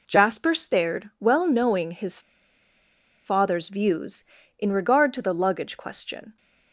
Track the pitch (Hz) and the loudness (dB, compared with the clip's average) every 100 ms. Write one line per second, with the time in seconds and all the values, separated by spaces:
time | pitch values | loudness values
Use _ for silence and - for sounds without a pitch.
0 | _ 202 208 220 320 320 - 202 170 170 | _ 4 4 2 -2 0 0 0 0 -6
1 | 208 _ 208 285 359 233 247 190 165 175 | -10 _ 0 2 2 2 2 0 -2 -6
2 | 190 - _ _ _ _ _ _ _ _ | -8 -8 _ _ _ _ _ _ _ _
3 | _ _ - 196 190 175 - 196 208 160 | _ _ -2 0 2 0 -4 -2 0 0
4 | 143 - _ - _ _ 208 196 185 269 | -4 -8 _ -20 _ _ -2 -2 2 2
5 | 294 262 190 170 190 170 202 - - - | 2 0 -4 0 -2 -2 -8 -10 -10 -10
6 | - - - _ _ _ _ | -10 -12 -16 _ _ _ _